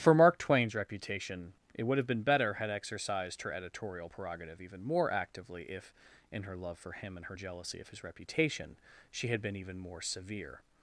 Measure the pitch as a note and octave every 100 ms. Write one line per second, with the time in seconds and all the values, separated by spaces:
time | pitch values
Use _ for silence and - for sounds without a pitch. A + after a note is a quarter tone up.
0 | E3 D#3+ E3+ E3+ - C3+ A2+ A2 G2 G2+
1 | - G2+ - F#2 F2 - _ - A#2 C#3
2 | B2+ A#2 A2+ C#3+ A2 G2+ A2 G#2 - G#2+
3 | - G2 F2+ - G#2+ E2 F2+ - G#2+ F2+
4 | E2+ - F#2 E2+ E2 E2+ F2+ F#2+ A2 E3+
5 | D#3+ G2+ F2+ - - F2+ - F#2+ - -
6 | - - _ A2 F#2+ F2+ F2+ E2+ F2+ E2+
7 | G#2 F2+ F2 F#2 F#2+ F2 F2+ E2 - -
8 | F2 - F2 - D#3+ - D2 - - -
9 | - - A#2+ A#2 G#2 G2 F#2+ F#2 F2+ E2+
10 | - F#2+ F#2 G#2 D2 B1+ _ _